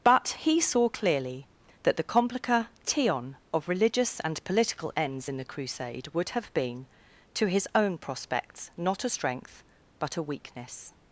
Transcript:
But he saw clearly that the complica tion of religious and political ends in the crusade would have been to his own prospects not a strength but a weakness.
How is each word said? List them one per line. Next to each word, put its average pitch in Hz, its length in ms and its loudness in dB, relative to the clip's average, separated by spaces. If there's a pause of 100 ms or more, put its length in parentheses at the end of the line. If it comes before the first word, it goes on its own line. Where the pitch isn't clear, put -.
But 247 260 6 (100)
he 320 200 4
saw 240 300 2
clearly 135 580 -2 (360)
that - 120 4
the 160 80 -2
complica 240 680 0 (180)
tion 139 500 0 (160)
of 156 140 0
religious 220 540 2
and 160 220 -2
political 208 520 0
ends 135 340 -2
in 135 80 -4
the 131 80 -6
crusade 127 720 -8
would 170 160 0
have - 240 -4
been 127 340 -2 (460)
to 220 120 2
his 190 300 2
own 202 220 4
prospects - 800 -6
not 180 260 -2
a 247 60 -2
strength - 560 -4 (340)
but - 180 -4
a 170 60 -2
weakness. - 720 -10 (180)